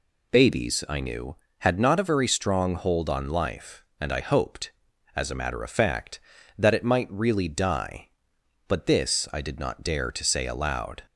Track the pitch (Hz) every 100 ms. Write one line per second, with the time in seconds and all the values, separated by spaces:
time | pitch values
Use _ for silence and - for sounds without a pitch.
0 | _ _ _ 123 131 - 58 - - 73
1 | 65 58 64 - _ _ 92 90 127 170
2 | 185 143 123 - 107 95 92 87 95 85
3 | 80 69 69 85 71 - - - _ _
4 | 73 65 - 139 - - - _ _ _
5 | _ - 69 65 64 60 58 - 107 62
6 | - - - - - - 104 107 120 127
7 | 113 98 117 101 87 76 92 69 50 -
8 | - _ _ _ _ _ _ 92 - 123
9 | 67 - - 76 71 69 67 - 87 76
10 | 60 - - 71 64 62 73 64 50 -
11 | -